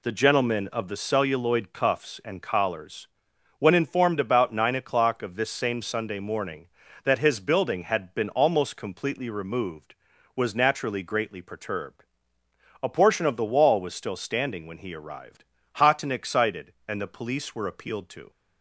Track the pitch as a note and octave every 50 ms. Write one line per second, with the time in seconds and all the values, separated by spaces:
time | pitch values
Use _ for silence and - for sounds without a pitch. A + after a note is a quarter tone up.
0 | _ B2 A2+ - B2+ C#3 C#3+ C#3 B2+ A#2 A2 G#2 G2+ - - A#2+ G2+ F2+ G2+ -
1 | - - D3 C3+ C#3 C#3 C3+ B2+ A#2+ A#2+ A#2+ A#2+ G#2+ - - - B2+ A2 F2+ -
2 | - - - - - A#2 G2 - - - - G#2 G2 F#2+ E2+ D#2 D#2 D2+ - -
3 | - _ _ _ _ _ _ _ _ _ _ _ C#3 D#3 F3 F3 D#3+ - - F3+
4 | F3+ F3 E3+ C#3+ C3 A2 B2 B2 B2+ - A2+ A2 A2 A#2+ B2+ C3+ B2 - - A#2+
5 | A2+ A2+ A2+ _ A2+ G2 F2+ G2 A2 - - - C3 A#2+ A#2+ A#2+ A2+ - - A2+
6 | A2+ G#2 G#2 G2 G2 G#2 A2 A2 G2+ F2 D#2+ D2+ E2 _ _ _ _ - - -
7 | _ C3+ C3+ A2 C#3+ D3+ C3 G2+ F#2+ F#2 D#3 F#3+ F#3+ A#2+ G2+ F2+ E2+ - A2+ G#2+
8 | F#2+ F2+ _ A2+ G#2+ G2+ - B2 C#3 E3 F3 D3+ C#3 - - - - G#2 F#2 -
9 | - C#3 C#3+ - B2+ A#2 G#2+ G#2 F#2+ F#2+ A2 B2 A2+ F2+ D#2+ D2+ _ _ - _
10 | _ _ _ _ _ _ _ - B2 A#2 F#2+ A#2 B2 C3+ C3+ - - A2+ G2+ G2
11 | F2+ - G#2+ G#2+ A2 - G#2 F#2 F2 - F#2 - - - G2+ F2 D2 C2+ _ _
12 | _ _ _ _ _ _ _ _ _ _ _ _ _ _ _ - - B2 - -
13 | F#3 G#3+ - - F3 D3 A#2 A#2 A2+ G#2+ A#2 C#3+ D#3 C#3 A#2 G2 F#2 F2 - -
14 | - A2+ F#2+ F2+ - - A2 A#2 C#3 C#3 G#2 F2 D#2+ D#2+ E2 E2 - F#2 E2 D#2
15 | D2+ D2+ C#2+ C2+ C2 - _ _ _ _ _ _ _ _ _ - D3 D3+ D3+ -
16 | - C#3 C3 A#2 - - - C3 A#2 A2 F2 E2 D2 - _ _ _ - G#2+ G2+
17 | G2+ F#2+ - - A#2+ A#2 B2+ C#3+ - - - A#2 G#2 F#2 E2+ - - - A2 G2+
18 | F#2 _ - - A#1+ - _ _ _ _ _ _